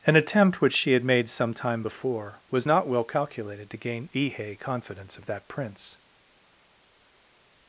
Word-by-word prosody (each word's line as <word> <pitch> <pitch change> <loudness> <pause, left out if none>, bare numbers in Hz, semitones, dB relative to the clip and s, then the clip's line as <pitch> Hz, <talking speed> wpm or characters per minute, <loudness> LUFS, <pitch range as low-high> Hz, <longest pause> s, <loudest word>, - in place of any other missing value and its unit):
An 155 - +7
attempt 185 +4 +6
which - - +5
she 140 - +5
had 125 -1 +4
made 120 -3 +4
some 120 -1 0
time 115 0 -3
before 110 -2 -6
was 130 +2 +1
not 155 +4 +5
well 120 -3 +1
calculated 115 -8 -5
to 110 - -10
gain 120 +5 -7
Ihe 130 -7 -3
confidence 100 -7 -7
of - - -20
that - - -8
prince. - - -8
125 Hz, 155 wpm, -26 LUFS, 110-140 Hz, -, An